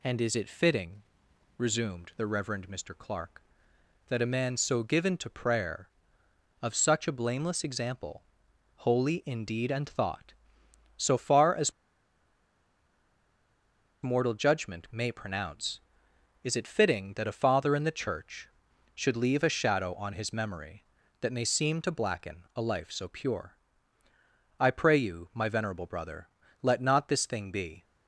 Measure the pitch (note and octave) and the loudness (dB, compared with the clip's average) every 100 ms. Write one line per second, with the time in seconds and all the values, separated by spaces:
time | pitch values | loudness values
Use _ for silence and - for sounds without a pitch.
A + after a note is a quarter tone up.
0 | C3 A#2+ A#2 A2+ G2 - E3+ C3+ F2 G2+ | -2 0 0 0 -4 2 2 2 -6 -14
1 | _ _ _ _ _ - A#2+ A#2 A2 F2 | _ _ _ _ _ -4 0 0 -2 -4
2 | E2+ - G#2+ G#2 G2+ G2+ F2+ F#2+ - - | -12 -6 -2 -2 -2 -6 -6 -12 -12 -14
3 | - F#2+ E2 - _ _ _ _ _ _ | -8 -6 -6 -14 _ _ _ _ _ _
4 | _ A#2+ A#2+ B2+ B2+ B2+ - B2 A2 D#3 | _ 0 0 0 -2 -2 0 0 2 2
5 | F#3 F3+ - - B2 A#2 F2 D#2+ - _ | 2 -2 -6 -4 0 0 0 -8 -14 _
6 | _ _ _ _ _ _ A#2+ - - D#3 | _ _ _ _ _ _ -4 2 4 4
7 | - C3 A#2+ B2+ E3 F3 D3 B2+ A#2+ C3+ | 2 -2 -2 0 -2 -4 -4 -4 -4 -6
8 | D2+ - _ _ _ _ _ _ - A#2+ | -10 -12 _ _ _ _ _ _ 2 4
9 | C3 E3 - A#2 G#2+ A2 B2 C#3 D3 - | 4 -2 -4 -6 -4 -2 -2 -2 -4 -2
10 | G2 - - - _ _ _ _ _ - | -2 -4 -14 -20 _ _ _ _ _ -4
11 | - B2+ - C#3+ D#3+ - D3+ _ _ _ | 0 0 6 6 6 4 -2 _ _ _
12 | _ _ _ _ _ _ _ _ _ _ | _ _ _ _ _ _ _ _ _ _
13 | _ _ _ _ _ _ _ _ _ _ | _ _ _ _ _ _ _ _ _ _
14 | C3 B2 B2 A2 C#3+ D#3+ - E2+ - A2+ | 0 2 2 2 2 2 -2 -12 -10 -4
15 | A#2+ - G2+ F#2+ F2+ C#2+ - - _ _ | -4 -6 -6 -4 -6 -6 -10 -10 _ _
16 | _ _ _ _ B2+ A#2+ - - G#3 A2 | _ _ _ _ -4 -4 -2 4 6 4
17 | G2 G2+ G#2+ - C3+ C3+ C#3+ D3 D#3 - | -2 -6 -6 2 4 6 4 2 0 -2
18 | - D#2 - - - _ _ _ _ - | -6 -6 -8 -18 -18 _ _ _ _ -2
19 | - A#2 B2 C#3+ D#3+ - A#2+ G2 F#2 F2+ | 0 2 2 4 2 2 2 2 -2 -4
20 | G2+ F#2 G#2+ A2+ A2 F2 D2+ G2 _ _ | -8 -6 -6 -4 -4 -6 -12 -16 _ _
21 | _ _ A#2 B2 A#2 - D3+ D#3+ F#3 D#3 | _ _ -2 0 0 0 0 0 -2 -2
22 | G#2 E2+ E2+ E2 - - A2+ F#2 - - | -2 -2 -8 -14 -10 -4 -2 -2 -4 -10
23 | F#2 - C#3 G2 - _ _ _ _ _ | -10 -6 -4 -4 -6 _ _ _ _ _
24 | _ _ _ _ _ _ C3 - D#3+ D3+ | _ _ _ _ _ _ 2 6 6 6
25 | A2 E2+ E2+ A#2 A2 A2 G#2+ F2 F2 F2 | 2 -6 -10 -4 0 0 -2 -6 -6 -6
26 | D#2+ D#2 - _ _ _ B2+ B2 C3 C#3 | -8 -12 -16 _ _ _ 2 2 4 2
27 | - C#3+ - A#2 G2 G2 F2 F2 _ _ | 2 -2 -2 -6 -6 -6 -6 -10 _ _